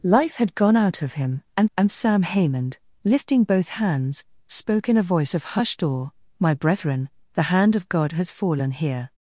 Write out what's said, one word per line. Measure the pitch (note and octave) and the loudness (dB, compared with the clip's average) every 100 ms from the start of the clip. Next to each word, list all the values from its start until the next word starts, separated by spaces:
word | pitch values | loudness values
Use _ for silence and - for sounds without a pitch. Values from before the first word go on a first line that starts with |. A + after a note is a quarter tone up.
Life | F3+ A3 D#4+ - | 4 2 2 -2
had | A3+ | -4
gone | - G#3 | 2 4
out | A3+ G3+ - | 4 2 0
of | C#3 | -6
him, | D3 C3 C3 _ | -4 -4 -4 _
and | - G#3+ - | -2 0 2
and | G3+ | 0
Sam | - A3+ G#3 | 2 2 2
Haymond, | F3 G3 E3 C3 B2+ - _ _ | 0 0 0 0 -4 -8 _ _
lifting | G3+ C#4 - C4 | -2 0 2 0
both | G#3 F#3+ F3 | 2 2 0
hands, | - G#3+ C#3 C3 C#3 - - _ | -2 -2 0 -2 -6 -12 -20 _
spoke | - - G#3+ A3+ | -6 -2 -2 2
in | A3+ | 0
a | |
voice | F3+ F3 C#3+ | 2 0 0
of | E3+ - G#3+ | -4 -4 -4
hushed | A#3+ - | -2 -2
awe, | D#3+ C3 C3 _ - _ | -4 -4 -8 _ -20 _
"My | E3+ | 0
brethren, | C#3+ D#3 G3 D#3 C3 C3+ _ _ | 2 0 0 -2 -4 -6 _ _
the | - D3 | -4 0
hand | F#3 G#3 | 4 4
of | G#3+ - | 2 -2
God | E3+ D3+ | -2 0
has | D#3+ F3+ | -2 -4
fallen | - F#3+ D3 C3+ | -4 -2 -2 -2
here." | C3 D#3 B2+ B2+ _ | -4 -4 -4 -8 _